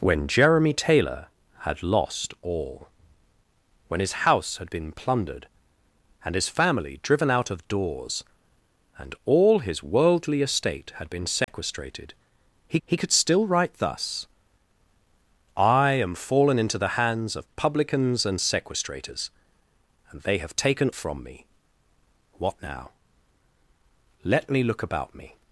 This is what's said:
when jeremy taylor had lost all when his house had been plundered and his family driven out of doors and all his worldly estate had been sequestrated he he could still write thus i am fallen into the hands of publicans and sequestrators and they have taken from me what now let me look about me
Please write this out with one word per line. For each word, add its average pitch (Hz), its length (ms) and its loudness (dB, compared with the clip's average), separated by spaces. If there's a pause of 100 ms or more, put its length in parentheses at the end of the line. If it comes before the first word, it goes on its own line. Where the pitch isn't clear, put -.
when 80 240 2
jeremy 156 480 4
taylor 87 540 2 (320)
had - 240 -6
lost 87 580 -2
all 80 480 -6 (960)
when 85 120 -2
his - 240 -2
house 143 340 2
had 87 100 -12
been 80 240 -8
plundered 95 540 -2 (800)
and 85 80 -4
his 92 160 0
family 101 540 0
driven 147 260 2
out 123 220 0
of 87 160 -8
doors 80 560 -4 (760)
and 67 160 -14 (140)
all 190 320 6
his 95 240 -4
worldly 147 580 2
estate - 560 -4
had 78 100 -10
been 87 200 -6
sequestrated - 880 -6 (520)
he 165 180 -2
he 175 120 0
could - 160 -2
still 190 340 4
write 175 320 0
thus - 480 -4 (1300)
i 127 360 6
am 98 240 0
fallen 139 420 4
into 110 220 0
the 95 180 0
hands 113 380 0
of - 200 -12
publicans 143 720 0
and 95 160 0
sequestrators - 920 -6 (800)
and 73 120 -16
they 98 160 0
have 80 180 -8
taken 135 380 0
from 71 320 -8
me - 200 -18 (840)
what 92 320 -6
now 65 300 -12 (1300)
let 101 260 0
me 135 140 2
look 113 180 -2
about 76 320 -6
me - 220 -20 (160)